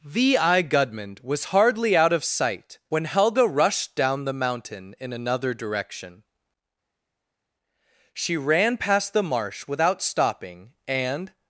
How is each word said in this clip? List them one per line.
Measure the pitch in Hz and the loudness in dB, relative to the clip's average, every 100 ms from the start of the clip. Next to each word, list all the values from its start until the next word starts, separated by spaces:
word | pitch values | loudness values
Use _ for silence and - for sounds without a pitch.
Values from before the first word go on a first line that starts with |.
V | 147 175 262 | -4 0 2
I | 247 160 180 | 4 4 2
Gudmund | 156 143 131 110 101 98 | 4 2 2 -4 -10 -12
was | 123 143 - | -6 -6 2
hardly | 190 226 220 226 | 4 4 4 2
out | 175 165 | 4 4
of | 170 | 2
sight | - - 127 95 _ - _ | -2 -2 -2 -2 _ -20 _
when | 156 | -4
Helga | 156 175 214 220 | 0 2 2 4
rushed | 233 139 175 - - | 2 4 2 0 -6
down | - 131 139 | 0 0 0
the | 135 | -4
mountain | 135 127 123 - 101 95 107 | -2 -2 -2 -8 -14 -14 -12
in | 131 | -8
another | 120 120 127 127 | -6 -2 0 -2
direction. | 117 110 104 98 - 90 90 _ _ _ _ _ _ _ _ _ _ _ _ _ _ _ _ _ _ _ | -4 -4 -4 -6 -12 -16 -18 _ _ _ _ _ _ _ _ _ _ _ _ _ _ _ _ _ _ _
She | - - 165 | -10 -4 -2
ran | 135 160 220 247 | 0 2 2 -2
past | 202 202 - | 0 0 0
the | 220 | -2
marsh | 180 123 104 - - | 0 -2 -4 -10 -8
without | 139 165 196 | 0 0 0
stopping | - - 127 107 92 87 107 _ - | -4 0 0 -2 -14 -16 -20 _ -6
and | 131 127 143 190 _ | -4 -2 -4 -8 _